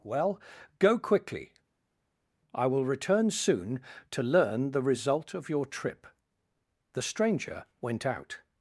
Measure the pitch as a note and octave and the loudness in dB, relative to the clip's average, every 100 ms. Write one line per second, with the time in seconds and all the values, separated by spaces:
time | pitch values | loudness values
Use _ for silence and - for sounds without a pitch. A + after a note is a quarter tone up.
0 | G#2 C3 F3+ G3 - - - _ F#3+ A#3 | -4 -2 0 -2 -12 -20 -20 _ 4 4
1 | - G#3 - D2 - _ _ _ _ _ | 4 2 2 -12 -12 _ _ _ _ _
2 | _ _ _ _ _ - C3 C3+ C3 C#3 | _ _ _ _ _ -2 0 2 0 -2
3 | - G3+ A3+ - - B2 F#2 C3 - - | 2 2 2 2 2 2 0 -8 -8 -20
4 | _ - A#2+ F3 A#2+ A2 C3+ C#3 C3 B2 | _ -4 4 4 4 0 0 0 2 0
5 | C#3 D3 - F#3 D#3 D3 C3 - - - | 0 -2 -2 -10 -4 -4 -4 -6 -6 -8
6 | - _ _ _ _ _ _ _ _ - | -20 _ _ _ _ _ _ _ _ -8
7 | - - A3 F3 - E2+ - _ B2 A2+ | -6 -2 0 0 -4 -12 -16 _ -6 -2
8 | C3+ F#2 C2+ - _ _ | -4 -6 -10 -16 _ _